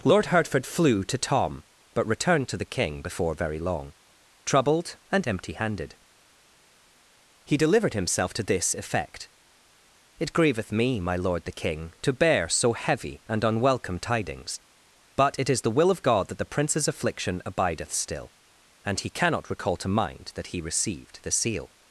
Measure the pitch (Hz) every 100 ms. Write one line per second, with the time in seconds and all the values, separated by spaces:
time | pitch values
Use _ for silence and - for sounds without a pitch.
0 | 135 196 202 175 151 139 - - 160 104
1 | 98 - - 139 82 69 - _ _ -
2 | 110 110 - 165 127 98 - - 90 73
3 | 82 - 82 78 82 78 87 85 69 -
4 | _ _ _ _ - 143 127 160 175 -
5 | _ 196 147 92 - 82 110 101 71 -
6 | _ _ _ _ _ _ _ _ _ _
7 | _ _ _ _ - 143 156 214 196 107
8 | 87 - 95 - 101 92 - - - 117
9 | 73 - - _ _ _ _ _ _ _
10 | _ - 127 - 160 113 101 107 123 120
11 | 90 90 92 87 90 - 98 78 80 -
12 | - 127 165 127 85 - 120 113 - 143
13 | 76 69 - 110 113 110 135 127 - 87
14 | - 117 85 67 65 - _ _ _ _
15 | _ - 139 - 135 127 117 113 180 185
16 | 131 107 90 - 92 - 151 156 147 -
17 | 117 - - 90 - 98 92 80 82 -
18 | - 73 62 _ _ _ _ _ - 98
19 | 107 - 175 113 - - 104 87 95 107
20 | 87 69 - - 87 90 80 - - 76
21 | 62 - - - 117 98 62 _ _